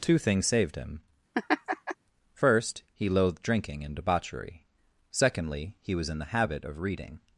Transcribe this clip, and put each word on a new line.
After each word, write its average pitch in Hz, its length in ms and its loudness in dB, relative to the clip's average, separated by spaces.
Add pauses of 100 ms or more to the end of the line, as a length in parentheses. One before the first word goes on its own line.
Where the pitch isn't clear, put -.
Two 165 160 6
things 98 300 4
saved 107 320 2
him: 71 240 -10 (1300)
first, 117 500 2 (120)
he 104 140 -2
loathed 92 320 2
drinking 73 420 -2
and 73 140 -8
debauchery; 78 680 -4 (460)
secondly, 82 720 -2
he 101 120 -4
was 82 160 -2
in 78 100 -6
the 73 120 -8
habit 98 320 -2
of 76 160 -12
reading. 90 400 -8 (180)